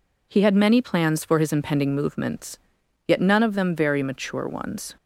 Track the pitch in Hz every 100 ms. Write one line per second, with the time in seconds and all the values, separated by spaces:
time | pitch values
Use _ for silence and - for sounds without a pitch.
0 | _ _ _ 214 208 196 208 240 - 175
1 | 160 156 - 160 156 151 - 147 139 139
2 | 151 - 135 - - - _ _ _ _
3 | - 165 185 208 226 202 185 160 151 143
4 | 135 135 - 131 139 - - - - -